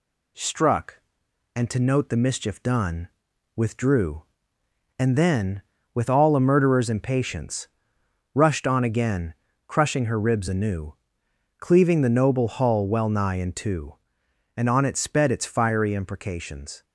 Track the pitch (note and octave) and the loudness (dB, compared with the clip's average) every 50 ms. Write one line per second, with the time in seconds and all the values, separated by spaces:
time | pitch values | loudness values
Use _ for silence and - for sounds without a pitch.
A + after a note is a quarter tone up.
0 | _ _ _ _ _ _ _ - - - - - D#3+ D3 A2+ E2 - - - _ | _ _ _ _ _ _ _ -10 -10 -10 -2 2 2 2 2 2 -2 -8 -20 _
1 | _ _ _ _ _ _ _ _ _ _ _ A#2+ A#2+ A2+ - B2+ B2 B2+ C3+ C#3+ | _ _ _ _ _ _ _ _ _ _ _ -4 -4 -2 0 0 0 2 2 0
2 | C#3+ _ A#2+ A#2 A#2+ C3 B2+ - - G#2+ F#2 - _ A#2+ B2+ A#2+ G2+ E2+ E2 E2 | 0 _ 0 0 2 0 -2 -2 -6 -8 -8 -4 _ -2 0 0 0 -2 -4 -6
3 | E2+ - _ _ _ _ _ _ _ _ _ - A2+ A2 - - B2+ C3 C#3+ B2 | -8 -12 _ _ _ _ _ _ _ _ _ -4 -4 -4 -2 -2 0 2 2 2
4 | F#2+ D#2 D2+ D#2+ _ _ _ _ _ _ _ _ _ _ _ _ _ _ _ - | 2 -2 -4 -10 _ _ _ _ _ _ _ _ _ _ _ _ _ _ _ -2
5 | C3 C3 B2 C3+ E3 F3+ D#3 A#2 G2 F#2 G2 G2 _ _ _ _ _ _ _ B2 | 0 2 2 2 2 2 2 0 -2 -4 -6 -8 _ _ _ _ _ _ _ -4
6 | A2+ - C3 C#3 D3+ D#3 D3+ C3+ C3 C3 C#3 C#3+ C#3 C3+ C3 B2+ A#2+ A#2 A2+ G2+ | -2 2 4 4 4 4 4 2 2 4 4 4 4 4 2 2 2 0 -4 -4
7 | - - C3+ C3 B2 - - E2+ C#2 - - - - _ _ _ _ _ _ _ | -4 -4 -4 -4 -4 -4 -8 -10 -10 -10 -12 -14 -14 _ _ _ _ _ _ _
8 | _ _ _ _ _ _ _ B2+ D#3 D#3 C3 - - C3+ C3 B2+ B2 A#2 G#2+ A#2+ | _ _ _ _ _ _ _ 2 4 4 2 0 -2 -2 0 0 0 0 0 -2
9 | A#2 A2+ G2+ F2+ E2+ E2 - _ _ _ _ _ _ _ - D#3+ D3+ C#3+ - C#3 | -2 0 -2 -2 -4 -6 -10 _ _ _ _ _ _ _ 0 0 0 0 0 -2
10 | B2 A2 A#2 A2 G#2 A#2 A#2 G#2+ F#2 G2 F#2 F#2+ G#2 A2 F#2+ E2 D2+ D#2 - _ | -2 -2 -2 0 0 0 0 0 -2 -4 -4 -2 -2 -2 -4 -4 -8 -10 -16 _
11 | _ _ _ _ _ _ _ _ _ _ _ _ - - F3+ F#3 F#3 E3 F3 D#3 | _ _ _ _ _ _ _ _ _ _ _ _ 0 4 6 6 6 4 4 2
12 | C3+ A#2+ A#2 B2 C3 C3+ C3 B2+ A#2+ A2 - - C3 A#2+ A2+ G#2 G2+ F#2+ G#2+ A2+ | 2 2 4 4 4 2 2 2 0 -2 0 0 0 2 2 0 0 0 0 0
13 | A2+ A2 G#2+ G#2 G2+ F#2+ F#2 F#2 F2+ F2+ E2+ - - A2 F#2+ E2 D2 D2 - _ | 0 0 0 0 0 0 -2 -2 -4 -4 -6 -6 -6 -4 -4 -4 -6 -10 -16 _
14 | _ _ _ _ _ _ _ _ _ _ _ - A#2+ B2 A#2+ C3 C#3 C3 - - | _ _ _ _ _ _ _ _ _ _ _ -4 -2 0 2 2 0 0 -2 -4
15 | - - - D3+ D3+ C#3 A2+ - - - - B2 A2+ A2+ A2+ A2 G#2+ G#2 G2+ G2+ | -8 -2 0 0 2 2 0 -2 -4 -6 -2 0 0 2 2 0 0 0 0 -4
16 | F#2+ - G2+ - - G#2+ F2 E2+ - - D2+ C#2 C#2+ - - - _ _ | -4 -6 -10 -10 -8 -8 -8 -8 -10 -12 -14 -14 -14 -16 -18 -20 _ _